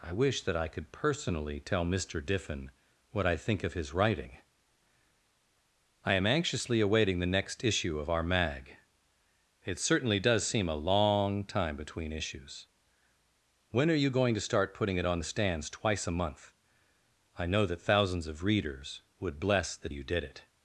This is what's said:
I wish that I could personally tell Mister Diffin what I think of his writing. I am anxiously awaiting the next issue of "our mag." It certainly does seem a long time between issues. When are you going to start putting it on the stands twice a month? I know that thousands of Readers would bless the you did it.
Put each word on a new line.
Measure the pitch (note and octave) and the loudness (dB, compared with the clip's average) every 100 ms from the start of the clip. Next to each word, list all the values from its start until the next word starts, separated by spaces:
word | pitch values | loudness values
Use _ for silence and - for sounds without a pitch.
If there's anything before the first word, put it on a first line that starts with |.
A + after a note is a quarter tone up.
I | - | -4
wish | F#2 C3+ - | 0 2 2
that | - E2 | -2 -2
I | D#2+ | -2
could | - D#2+ | -6 -12
personally | - D3+ C#3 - E2 D2+ D2 | -4 -2 -2 -2 -2 -2 -6
tell | - F#2 | -2 0
Mister | F2 F#2 - E2 | 2 0 -2 -6
Diffin | C#2+ F#2+ - D2 C2+ _ _ _ _ | -2 -4 -4 -10 -10 _ _ _ _
what | G#2 F2+ | 0 2
I | E2 | 0
think | - G2+ | 0 -2
of | F2+ | -2
his | F2+ D2+ | -4 -4
writing. | E2+ A2 E2 B1 - _ _ _ _ _ _ _ _ _ _ _ _ _ _ _ _ | 2 2 2 -6 -18 _ _ _ _ _ _ _ _ _ _ _ _ _ _ _ _
I | G2+ | 0
am | F#2+ | 2
anxiously | G2+ D3 F3 C3 - A#2 | 2 2 0 -4 0 2
awaiting | G2+ A2 G2+ F2+ | 4 4 4 2
the | F2 | 2
next | F#2+ - - | 0 -2 -2
issue | A#2+ - F2+ D2+ | 0 0 -2 -4
of | D2+ | -2
"our | E2 | 0
mag." | E2 F#2 E2 C2+ - - _ _ _ _ _ _ _ _ | 2 2 2 -4 -14 -20 _ _ _ _ _ _ _ _
It | - F2 | -8 -4
certainly | - E3 B2+ G2+ | 0 0 2 2
does | A2+ A2 | 4 2
seem | - A#2+ F2 | 2 0 0
a | D2+ | -2
long | D#2+ G2+ G#2 G2+ G2+ G2+ | 2 4 6 4 2 -2
time | G2+ G#2 E2 | -2 -2 -2
between | D2 D2+ - D#2 | -4 -8 -8 -6
issues. | D#2 - D2+ C#2 - - _ _ _ _ _ _ _ _ _ _ | -6 -8 -10 -16 -18 -20 _ _ _ _ _ _ _ _ _ _
When | A2 D#3+ | 0 2
are | D#3 | 2
you | C#3 | 2
going | B2+ B2 | 4 2
to | G#2+ | 2
start | - A2 F#2+ | 2 2 2
putting | - G#2 F2+ | 0 0 2
it | |
on | F2 F2 | 0 0
the | E2 | -2
stands | - G2+ E2 D2+ | -2 0 -2 -6
twice | - A2 G#2 - | -4 -2 0 -2
a | |
month? | F2 E2 - - _ _ _ _ _ _ _ _ - | -2 -2 -6 -20 _ _ _ _ _ _ _ _ -8
I | |
know | F2 G2+ | 0 2
that | G2 F2 | 2 0
thousands | - G#2 G2 F2+ D#2 | 4 4 4 0 -6
of | D#2 | -4
Readers | F#2+ G#2+ D#2 C#2 C#2+ - _ _ | 2 2 0 -8 -12 -16 _ _
would | F#2 D2 | -6 -2
bless | G2 G2 E2+ | 2 2 2
the | - - | -8 -8
you | C#2+ | -8
did | C#2 F2 | -4 -4
it. | D2 - - _ | -4 -14 -20 _